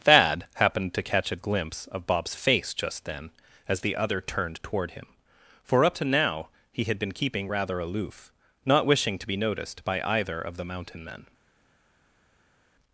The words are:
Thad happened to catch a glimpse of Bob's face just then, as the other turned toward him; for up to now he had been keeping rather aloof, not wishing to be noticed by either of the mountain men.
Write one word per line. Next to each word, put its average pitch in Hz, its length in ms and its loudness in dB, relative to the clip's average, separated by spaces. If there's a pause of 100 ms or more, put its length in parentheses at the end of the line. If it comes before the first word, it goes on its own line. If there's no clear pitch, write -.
Thad 90 520 8
happened 95 400 2
to 98 80 -2
catch - 280 0
a 98 40 -2
glimpse 87 560 -4
of 92 160 -6
Bob's 87 280 0
face - 380 2
just - 320 -6
then, 78 260 -10 (360)
as 98 140 0
the 104 160 -2
other 101 240 0
turned 85 420 -4
toward 92 300 -4
him; - 140 -14 (580)
for 131 200 6
up 175 120 2
to 156 100 -4
now 131 460 0 (200)
he 117 140 -4
had 107 140 -2
been 101 140 -4
keeping 101 360 -4
rather 98 320 -2
aloof, 87 540 -6 (340)
not 135 220 4
wishing 117 320 2
to - 80 -10
be 98 80 -2
noticed - 480 -4
by 92 180 0
either 92 400 -2
of 85 160 -8
the 90 60 -6
mountain 87 400 -8
men. 76 240 -16 (1700)